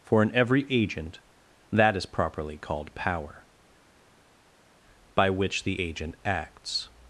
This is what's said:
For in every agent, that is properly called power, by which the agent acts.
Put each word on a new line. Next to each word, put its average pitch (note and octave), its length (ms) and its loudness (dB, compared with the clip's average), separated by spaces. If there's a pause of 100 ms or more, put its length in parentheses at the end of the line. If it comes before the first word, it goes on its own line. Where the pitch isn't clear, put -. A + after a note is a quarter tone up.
For A2 200 4
in G#2+ 100 2
every B2 380 4
agent, G2+ 480 -2 (500)
that G#2+ 260 4
is F2+ 120 -4
properly D#2 500 -4
called D2+ 380 -8
power, E2 500 -6 (1700)
by G2 140 6
which F#2+ 340 -2
the F#2+ 180 -4
agent D#2+ 360 -6 (100)
acts. - 640 -6 (200)